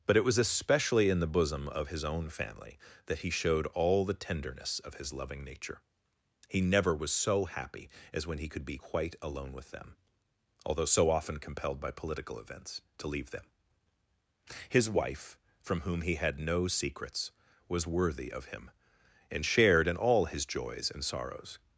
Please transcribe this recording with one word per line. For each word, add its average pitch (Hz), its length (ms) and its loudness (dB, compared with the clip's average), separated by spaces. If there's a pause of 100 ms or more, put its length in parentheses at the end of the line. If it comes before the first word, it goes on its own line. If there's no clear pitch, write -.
But 101 120 6
it 107 60 8
was 117 140 4
especially 117 720 4
in 92 100 4
the 82 80 2
bosom 76 420 2
of 73 200 -4
his 76 140 -6
own 78 260 -4
family - 480 -10 (280)
that - 140 -2
he 90 100 -4
showed 80 380 2
all 92 380 4
the 98 80 -2
tenderness 69 680 -6
of - 160 -14
his 69 180 -10
loving 67 300 -8
nature. - 380 -12 (680)
He 95 140 0
never 92 340 6
was 76 180 -4
so 98 320 2
happy - 440 -10 (220)
as 78 160 -4
when 80 120 -4
he 78 100 -6
could 71 160 -8
be 71 120 -6
quite 82 460 -4
alone 69 320 -8
with 65 180 -12
them, - 260 -16 (680)
although 76 200 0
so 80 240 6
often 78 280 0
compelled 71 420 -6
by 67 120 -6
political 76 480 -8
events - 420 -14 (160)
to - 100 -8
leave 71 240 -6
them. - 140 -10 (1200)
His 120 200 6
wife, 69 480 -2 (240)
from 82 200 -4
whom 85 200 -2
he 85 140 0
had 76 240 -2
no 85 280 0
secrets, - 680 -6 (340)
was 87 180 -2
worthy 82 460 0
of 65 140 -8
him, 58 260 -14 (580)
and 76 160 -4
shared 87 420 6
in 85 80 2
all 113 300 4
his 73 220 -4
joys 62 420 -6
and 73 160 -8
sorrows. - 540 -8 (180)